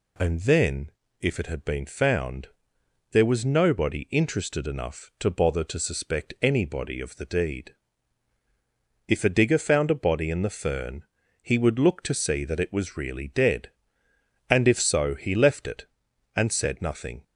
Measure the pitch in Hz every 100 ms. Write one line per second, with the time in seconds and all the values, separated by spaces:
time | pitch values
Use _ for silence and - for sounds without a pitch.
0 | _ _ 87 82 104 160 92 69 73 _
1 | _ _ 90 - 78 78 - 71 67 -
2 | 139 104 64 65 67 _ _ _ _ _
3 | _ 110 113 123 131 147 175 110 76 73
4 | 69 143 160 104 - 80 71 67 60 -
5 | - _ 104 87 85 82 80 82 - -
6 | - 78 - - 127 139 78 67 64 64
7 | 65 - - 87 85 65 - _ _ _
8 | _ _ _ _ _ _ _ _ _ _
9 | - 110 104 90 113 156 - 147 151 127
10 | 87 80 80 82 101 - 78 67 62 71
11 | _ _ _ _ - 120 120 117 156 180
12 | - 139 - 73 71 80 90 98 95 -
13 | 65 64 69 131 127 62 - _ _ _
14 | _ _ _ _ _ 127 123 120 - 82
15 | 73 69 - 107 139 - 67 - - _
16 | _ _ _ - 113 - 71 67 82 -
17 | 67 62 _